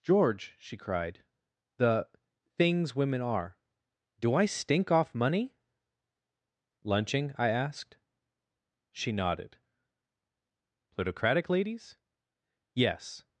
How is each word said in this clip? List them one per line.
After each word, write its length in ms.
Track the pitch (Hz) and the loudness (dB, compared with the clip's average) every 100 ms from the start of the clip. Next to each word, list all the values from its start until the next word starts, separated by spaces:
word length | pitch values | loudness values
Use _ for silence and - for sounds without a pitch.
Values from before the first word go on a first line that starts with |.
"George," 540 | - 196 147 101 - _ | 4 4 4 0 -10 _
she 200 | - - | -16 -12
cried, 460 | - 90 85 - _ _ _ _ _ _ | -4 -4 -4 -8 _ _ _ _ _ _
"the 300 | 120 113 - _ _ _ _ - | 2 2 -2 _ _ _ _ 0
Things 380 | 170 175 160 | 2 2 -2
women 260 | 123 139 127 | -2 0 0
are! 360 | 123 107 87 - _ _ _ _ _ _ | 0 -2 -4 -12 _ _ _ _ _ _
Do 160 | 117 | 0
I 100 | 143 | 2
stink 460 | 208 - - 151 190 | 0 -2 0 0 4
off 240 | 165 156 | 2 2
money?" 400 | 113 165 180 254 _ _ _ _ _ _ _ _ _ _ _ _ _ | 0 0 0 -4 _ _ _ _ _ _ _ _ _ _ _ _ _
"Lunching?" 500 | 104 101 110 139 143 139 | -2 0 0 -4 -4 -2
I 120 | 117 | 0
asked. 480 | 117 143 - - - _ _ _ _ _ _ _ _ _ | 0 -4 -8 -18 -20 _ _ _ _ _ _ _ _ _
She 200 | - 131 | -8 -4
nodded. 460 | 104 92 85 - - _ _ _ _ _ _ _ _ _ _ _ _ _ | -2 -2 -2 -8 -20 _ _ _ _ _ _ _ _ _ _ _ _ _
"Plutocratic 580 | - 92 - 113 151 170 | -6 -6 -2 0 0 0
ladies?" 480 | 185 202 226 - - _ _ _ _ _ _ _ | -2 -2 -8 -14 -20 _ _ _ _ _ _ _
"Yes." 480 | 123 117 82 - - _ _ | 0 0 0 -12 -18 _ _